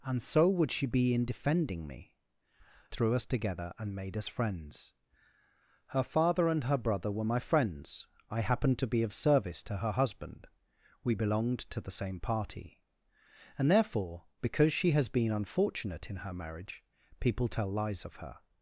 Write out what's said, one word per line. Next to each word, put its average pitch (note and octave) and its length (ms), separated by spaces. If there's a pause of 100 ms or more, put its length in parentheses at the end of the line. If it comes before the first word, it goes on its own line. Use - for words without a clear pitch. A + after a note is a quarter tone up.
"And B2+ 180
so E3 280
would F3 220
she - 140
be B2 280
in A#2+ 120
defending A#2+ 640
me. C2+ 280 (720)
Threw A#2 280
us A#2+ 100
together F#2 540
and G2+ 160
made F#2+ 220
us G#2 120
friends. F#2 640 (960)
Her C3+ 160
father E3 460
and D#3+ 160
her C3+ 140
brother G#2+ 320
were A2 140
my A#2 140
friends. G2+ 680 (240)
I A2+ 100
happened B2 380
to B2+ 80
be A2+ 160
of A2 100
service A#2+ 520
to - 140
her G#2 140
husband. G2+ 540 (560)
We A#2+ 120
belonged A2 460
to - 200
the G2 100
same F#2+ 300
party. G#2 600 (760)
And C#3 120
therefore G2+ 540 (160)
because D3+ 320
she - 180
has C#3+ 180
been A#2 220
unfortunate G#2+ 800
in G2 60
her F#2 160
marriage E2+ 520 (360)
people B2 280
tell G2+ 220
lies G#2+ 340
of - 120
her." - 260 (180)